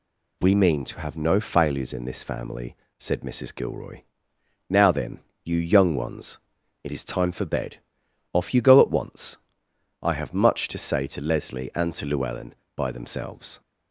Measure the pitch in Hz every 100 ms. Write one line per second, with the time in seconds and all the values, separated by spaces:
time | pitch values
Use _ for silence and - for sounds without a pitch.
0 | _ _ _ _ 92 101 95 76 67 -
1 | 78 78 78 98 - 87 80 69 64 64
2 | 62 65 - 58 57 57 60 - _ _
3 | - 64 67 - 62 - 60 53 50 53
4 | _ _ _ _ _ _ _ 98 101 71
5 | 58 57 _ _ - 85 85 98 92 69
6 | 58 52 - - _ _ _ _ 71 73
7 | - - 90 - 85 71 50 - _ _
8 | _ _ _ 90 - 123 120 135 - 76
9 | 52 - - - _ _ _ _ _ _
10 | 85 76 73 92 110 - - - - 76
11 | 69 - 73 80 - 64 65 - 85 -
12 | 71 71 64 58 58 - _ - 65 58
13 | 58 65 57 - - - _ _ _